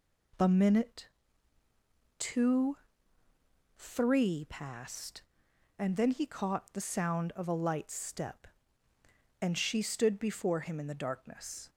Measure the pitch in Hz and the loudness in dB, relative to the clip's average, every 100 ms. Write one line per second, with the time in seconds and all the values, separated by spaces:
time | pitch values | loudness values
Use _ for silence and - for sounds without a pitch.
0 | _ _ _ - 185 185 202 208 - - | _ _ _ 2 4 6 6 6 2 -8
1 | - _ _ _ _ _ _ _ _ _ | -20 _ _ _ _ _ _ _ _ _
2 | _ _ - 247 247 254 262 285 _ _ | _ _ -2 2 4 4 2 -2 _ _
3 | _ _ _ _ _ _ _ _ - - | _ _ _ _ _ _ _ _ -8 0
4 | 240 269 214 156 151 - 139 120 127 - | 2 4 4 0 -6 -12 -10 -10 -12 -12
5 | - - _ _ _ _ _ - 196 185 | -14 -16 _ _ _ _ _ -4 -2 2
6 | 247 262 302 - 196 196 - 196 - - | 2 2 -4 -2 -2 -2 -6 -10 -6 -2
7 | 175 170 170 - 175 165 165 156 - - | 0 0 -2 -4 -4 0 0 -2 -6 -10
8 | - - 143 - - _ _ _ _ _ | -10 -8 -10 -10 -20 _ _ _ _ _
9 | _ _ _ _ 185 170 - 220 208 - | _ _ _ _ -2 -2 0 -2 -2 2
10 | 220 202 220 - 185 165 170 156 147 143 | 2 2 -4 -2 -2 -2 -2 -6 -6 -6
11 | 131 131 - - - - - | -6 -6 -10 -16 -14 -14 -16